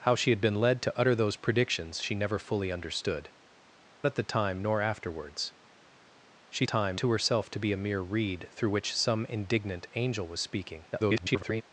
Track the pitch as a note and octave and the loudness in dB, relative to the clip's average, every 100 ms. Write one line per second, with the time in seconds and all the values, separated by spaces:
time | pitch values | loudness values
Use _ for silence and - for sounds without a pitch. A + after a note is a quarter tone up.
0 | - B2 - A2 G#2+ G#2 A#2+ B2+ - - | 2 4 4 4 4 4 4 4 0 2
1 | B2 A2+ G#2 - - A2+ B2 - E2 E2 | 2 4 2 2 2 2 2 -2 -4 -8
2 | - G#2 G2+ G#2 - G#2+ F#2+ F2+ E2 - | -4 -2 0 -2 -2 -2 0 -4 -4 -4
3 | - D#2 D2+ - - - - - - - | -2 -2 -6 -20 -20 -20 -20 -20 -20 -4
4 | C#3+ C3 A2 A2+ G2+ F#2 G#2 G#2+ G#2+ G#2+ | -2 -2 0 0 0 0 0 2 0 -2
5 | F2+ D#2+ D2 D2+ - - - - - - | -6 -6 -8 -6 -8 -8 -20 -20 -20 -20
6 | - - - - - - B2+ A2+ G2 F#2 | -20 -20 -20 -20 -12 -2 0 2 0 0
7 | B2+ A2+ - A2+ - G#2+ G#2+ F#2+ G2+ G2+ | 2 2 2 0 0 -2 0 0 0 -2
8 | F2+ A2 G#2 F2+ - - A2 G#2 - - | -2 0 0 -2 -8 -2 0 2 -2 0
9 | - A2 A#2 A2+ F#2+ A2+ G#2 F2+ - A#2 | 0 0 -2 -6 0 0 0 -6 -6 -2
10 | B2+ G#2+ E2+ E2+ - G2+ - D#2+ - - | -2 -2 -4 -6 -4 -6 -6 -14 -8 0
11 | G#2+ A2 - G#2 - A2 - | 2 2 2 0 0 -4 -4